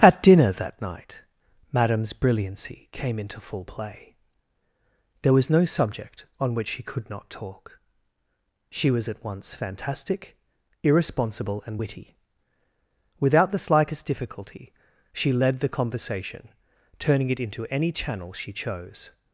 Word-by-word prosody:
At 190 Hz, -3 st, +10 dB
dinner 165 Hz, -, +10 dB
that -, -, -8 dB
night -, -, -10 dB, 0.5 s
Madame's 115 Hz, -3 st, +2 dB
brilliancy 105 Hz, -6 st, -1 dB
came 120 Hz, -5 st, -4 dB
into 105 Hz, +1 st, -9 dB
full 100 Hz, -2 st, -10 dB
play. 105 Hz, +2 st, -12 dB, 1.1 s
There 135 Hz, -, +5 dB
was 130 Hz, -1 st, +5 dB
no 160 Hz, +2 st, +5 dB
subject 110 Hz, -11 st, -1 dB
on 125 Hz, -3 st, -1 dB
which 110 Hz, -3 st, -2 dB
she -, -, -4 dB
could -, -, -8 dB
not -, -, -12 dB
talk 95 Hz, 0 st, -13 dB, 0.9 s
she 140 Hz, -, +2 dB
was 120 Hz, -2 st, 0 dB
at 110 Hz, +2 st, -9 dB
once 100 Hz, -2 st, -3 dB
fantastic, 140 Hz, -, -4 dB, 0.5 s
irresponsible, 125 Hz, -, +2 dB
and 110 Hz, -1 st, -7 dB
witty. 110 Hz, -3 st, -9 dB, 1.0 s
Without 155 Hz, +8 st, +5 dB
the 200 Hz, -, +2 dB
slightest 155 Hz, -1 st, +3 dB
difficulty 120 Hz, -8 st, -8 dB, 0.4 s
she 140 Hz, -, +1 dB
led 130 Hz, +1 st, +2 dB
the 140 Hz, 0 st, -3 dB
conversation, 115 Hz, -6 st, -3 dB, 0.5 s
turning 135 Hz, -3 st, +2 dB
it 130 Hz, -, 0 dB
into 115 Hz, -1 st, -6 dB
any 155 Hz, +5 st, -1 dB
channel 95 Hz, -, -5 dB
she 100 Hz, -, -8 dB
chose. 95 Hz, 0 st, -7 dB
120 Hz, 135 wpm, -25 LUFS, 105-140 Hz, 1.1 s, At